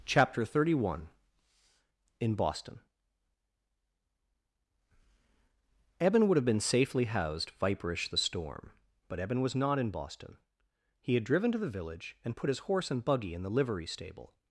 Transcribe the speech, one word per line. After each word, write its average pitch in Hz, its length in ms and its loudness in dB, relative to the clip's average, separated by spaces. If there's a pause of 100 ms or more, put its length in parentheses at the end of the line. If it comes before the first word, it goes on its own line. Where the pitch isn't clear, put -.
CHAPTER 127 420 4
thirty 151 420 2
one 80 200 -4 (1120)
In 110 160 2
Boston - 460 -2 (3250)
Eben 208 260 6
would 190 80 6
have 131 100 4
been 110 140 4
safely 127 460 2
housed 82 520 -2
viperish 92 520 -2
the - 80 -4
storm, - 560 -6 (340)
but 87 140 -6
Eben 117 180 0
was 131 160 0
not 139 240 2
in 117 120 0
Boston. - 440 -10 (640)
He - 140 -2
had 117 100 2
driven 190 300 0
to 233 40 -2
the 214 120 -4
village 85 560 -10
and 117 100 -4
put - 140 -2
his 131 160 -4
horse 185 260 -2
and 123 140 -4
buggy 120 280 0
in 87 100 -6
the 95 80 -4
livery 113 360 0
stable. - 460 -12 (160)